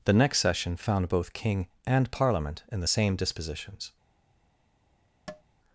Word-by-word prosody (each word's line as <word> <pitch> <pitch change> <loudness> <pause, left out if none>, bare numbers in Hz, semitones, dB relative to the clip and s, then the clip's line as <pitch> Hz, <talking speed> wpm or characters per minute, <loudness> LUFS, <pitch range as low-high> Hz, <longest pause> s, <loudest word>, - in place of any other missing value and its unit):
The 100 - +5
next 135 +7 +6
session 90 0 +1
found 95 -3 -1
both 85 -1 -1
king 100 -5 -3 0.2
and 130 -2 +3
parliament 85 - -1
in 105 - -4
the 85 - -4
same 100 +1 +3
dispositions. 80 -5 -6
95 Hz, 125 wpm, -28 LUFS, 85-110 Hz, 0.2 s, next